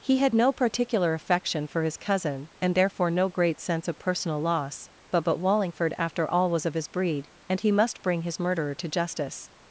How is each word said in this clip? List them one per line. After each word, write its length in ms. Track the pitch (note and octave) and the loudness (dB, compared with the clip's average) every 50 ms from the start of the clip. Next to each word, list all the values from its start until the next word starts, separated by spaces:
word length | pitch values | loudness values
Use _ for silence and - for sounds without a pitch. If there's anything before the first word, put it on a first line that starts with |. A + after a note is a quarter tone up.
| - | 2
He 140 | - C4 | 2 2
had 160 | B3+ C#4 C4+ A#3 | 4 4 4 4
no 180 | A3 A#3 C4 | 4 4 4
particular 600 | C4+ - C4 A3+ - - B3 - - G3 F3+ E3 D#3+ | 2 2 0 0 0 -2 -2 0 2 2 2 2 0
affection 540 | D#3+ - - F3+ F3+ - - - D#3 D3+ | -2 0 0 0 0 0 -4 -4 -4 -4
for 160 | - - E3+ D#3+ | -2 -2 -2 -2
his 120 | D#3+ - | -2 -4
cousin, 540 | - - - G3 F#3+ - D#3 C#3 C3+ C#3+ - - - | -4 -2 -2 -2 0 0 -4 -4 -4 -10 -14 -6 -2
and 140 | F#3 F3+ F3 | 0 2 4
therefore 380 | F#3 F#3 G3 - - F3+ E3+ | 4 2 2 2 0 0 0
no 180 | E3+ F3+ F#3 F#3+ | 2 2 0 0
great 300 | - - F3 E3+ D#3+ - | 2 2 2 2 0 -2
sense 280 | - - E3+ D#3+ - | -4 -2 -2 -2 -2
of 120 | - D3+ - | -4 -6 -4
personal 420 | - F#3 F3+ - - E3+ D#3 D3 | -2 -2 -2 -2 -2 -2 -2 -2
loss, 480 | D#3 E3+ E3+ D#3+ C#3 C#3 - - - - - - - - | 0 0 0 0 -2 -4 -10 -14 -16 -20 -20 -20 -8 -2
but 120 | - E3+ D#3+ | 0 0 2
but 160 | F3+ D3 D3 | 2 0 2
Wallingford 540 | F3+ F#3 G3+ G#3+ G3+ F3 - - F3 D#3+ - | 2 2 2 2 0 -2 -2 -2 -2 -2 0
after 320 | - E3 E3 - - D#3+ | -2 -4 -4 -2 -2 -2
all 220 | - - F3+ F#3 F3 | 0 2 2 2 2
was 160 | E3+ D#3+ - | 0 0 -2
of 80 | E3 D3 | -2 -2
his 140 | D#3+ D#3 | -2 -6
breed, 420 | - - F3+ F#3 F3 D#3 C#3+ C#3 - - - - | -4 -4 -2 0 0 -2 -2 -6 -10 -20 -20 -6
and 120 | - F#3+ F#3 | -4 -4 0
he 100 | - G#3+ | 2 2
must 300 | G3+ G3+ A3 A#3+ - - | 4 4 2 0 -2 -4
bring 220 | - F#3 F3 E3+ E3 | -2 -2 -2 0 -2
his 160 | E3+ D#3+ - | -6 -4 -2
murderer 340 | F3 F3+ F#3 F3 D3+ C#3+ C#3 | -2 -2 0 -2 -2 -4 -4
to 140 | - - | -6 -6
justice. 640 | D#3+ - E3+ E3+ E3+ - - D3 C3+ - - - - - - - - | -4 -2 -2 -2 -2 -4 -6 -6 -6 -8 -14 -16 -18 -20 -20 -20 -20